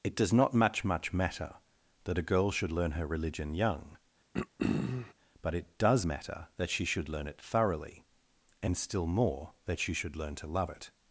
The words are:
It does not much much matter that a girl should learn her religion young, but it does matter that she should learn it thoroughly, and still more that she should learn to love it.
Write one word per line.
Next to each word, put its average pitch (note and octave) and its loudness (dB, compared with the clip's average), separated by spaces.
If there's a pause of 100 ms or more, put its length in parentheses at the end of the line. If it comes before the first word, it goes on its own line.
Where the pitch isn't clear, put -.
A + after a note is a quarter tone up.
It G2 -2
does F#2+ 4
not B2+ 6
much A2+ 4
much F2 0
matter F2+ -2 (480)
that F2+ 0
a F2 0
girl G2 4
should F2 -2
learn E2 0
her E2 -2
religion D#2 -4
young, D#2+ -2 (1400)
but D#2+ -2
it - -8
does A2 4
matter - -6
that F2 -2
she - -2
should D#2 -4
learn D2+ -4
it - -12
thoroughly, F#2 0 (560)
and F2 0
still F2+ -2
more E2+ 0 (120)
that F2 -4
she F2+ -2
should D#2 -6
learn D2+ -6
to D#2 -12
love E2 -2
it. - -14 (180)